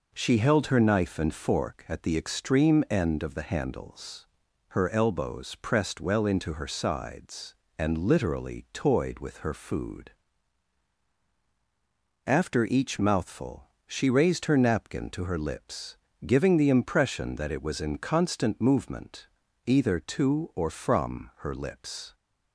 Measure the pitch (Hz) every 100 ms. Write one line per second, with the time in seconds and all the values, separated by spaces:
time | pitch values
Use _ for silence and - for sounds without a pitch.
0 | _ - - 117 127 151 143 127 110 101
1 | 87 - 80 - - 90 58 - - 82
2 | - 80 - - - 131 156 156 135 101
3 | 82 78 80 71 76 82 65 - 50 -
4 | - - _ _ _ _ _ - 90 110
5 | 113 80 65 58 - - - 113 95 -
6 | 87 107 104 95 87 78 71 - 104 71
7 | 58 - - - - _ _ - 80 80
8 | 98 165 92 67 64 60 - - 151 110
9 | 65 64 69 - 80 71 - 85 57 52
10 | - _ _ _ _ _ _ _ _ _
11 | _ _ _ _ _ _ _ _ _ _
12 | _ _ - 143 185 123 113 127 123 -
13 | 101 98 - - 62 - - _ _ -
14 | 135 123 175 165 - 143 123 107 - -
15 | 57 - 92 87 76 62 _ - - -
16 | _ _ 113 160 190 170 143 127 117 165
17 | 131 - 64 62 76 71 71 71 78 73
18 | - 156 175 - 113 98 120 135 - 60
19 | - - - _ _ _ - 135 123 87
20 | - - 135 147 160 - 80 - - 110
21 | 62 62 - _ 71 67 69 - - -
22 | - _ _ _ _